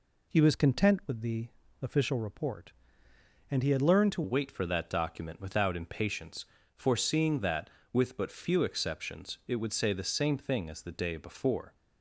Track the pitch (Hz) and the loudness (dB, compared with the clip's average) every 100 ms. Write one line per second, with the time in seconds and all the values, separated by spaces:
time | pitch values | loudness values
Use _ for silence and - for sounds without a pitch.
0 | _ _ _ 160 151 - 143 127 202 196 | _ _ _ 6 6 6 4 6 4 4
1 | - 117 117 113 117 _ _ _ - 147 | -2 -6 -4 -4 -8 _ _ _ 0 0
2 | 127 127 107 - 147 101 - _ _ _ | 2 -2 -4 -6 -6 -6 -16 _ _ _
3 | - - _ _ _ 135 135 135 143 190 | -20 -20 _ _ _ 0 2 4 6 6
4 | 208 185 98 127 135 - 87 87 - 87 | 4 0 -2 -2 -2 -4 0 0 0 -2
5 | 82 - 82 80 95 104 98 87 85 - | -2 -4 -10 -8 -4 0 0 -2 -8 -4
6 | 107 - 80 - - _ _ _ 131 117 | -4 -4 -10 -16 -18 _ _ _ 0 0
7 | - 156 160 147 95 78 - - _ 123 | 0 0 2 0 0 -2 -6 -20 _ 0
8 | 127 - 95 - - 180 104 - 85 80 | 0 -2 -6 -4 -2 0 0 -2 -6 -6
9 | - 82 - - - 120 110 - 107 98 | -10 -12 -14 -14 -6 -4 -2 -2 0 0
10 | 95 - 147 139 - 127 80 80 90 80 | -4 0 0 0 -2 -4 -4 -10 -12 -6
11 | 87 80 - - 139 95 - _ _ _ | -4 -4 -10 -4 -2 -2 -6 _ _ _